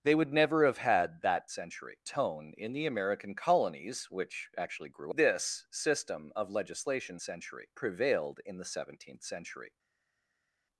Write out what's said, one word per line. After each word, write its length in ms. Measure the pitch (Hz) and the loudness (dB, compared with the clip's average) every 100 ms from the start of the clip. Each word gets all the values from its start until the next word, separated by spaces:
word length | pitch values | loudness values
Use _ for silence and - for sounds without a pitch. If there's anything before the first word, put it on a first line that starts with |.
They 120 | 147 | 6
would 180 | 156 151 | 4 6
never 320 | 151 151 160 | 6 6 6
have 140 | 147 117 | 4 4
had 420 | 123 98 85 82 | 4 6 4 2
that 300 | 98 87 - | 2 2 -2
century 480 | - 87 - 64 50 | -10 -10 -12 -14 -16
tone 500 | - 147 113 78 78 | -6 0 0 -2 -12
in 180 | - 110 | -10 -8
the 120 | 135 | -4
American 500 | 156 113 95 101 101 | -2 0 0 -2 -4
colonies, 760 | 95 - 175 101 73 85 131 - | -4 4 4 4 -2 -10 -10 -8
which 400 | 92 90 - - | -6 -4 -6 -10
actually 360 | - 85 - 76 | -6 -6 -8 -12
grew 240 | - 73 | -10 -6
this 560 | 143 139 90 - - _ | 4 4 4 -4 -8 _
system 600 | - 156 143 - 82 76 107 | -2 0 0 -2 -8 -6 -6
of 140 | 98 | -2
legislation 720 | 104 95 - 147 131 - 90 | -2 -4 -6 -4 -4 -4 -10
century 480 | - 87 - 60 - | -10 -10 -10 -12 -16
prevailed 640 | - 113 90 135 98 73 71 | -4 -4 0 2 4 0 -8
in 140 | - 90 | -12 -12
the 60 | |
seventeenth 600 | 90 - 69 73 - 64 | -8 -8 -8 -12 -18 -16
century. 480 | - 90 82 67 55 _ _ _ _ _ _ _ _ _ _ | -12 -12 -12 -14 -16 _ _ _ _ _ _ _ _ _ _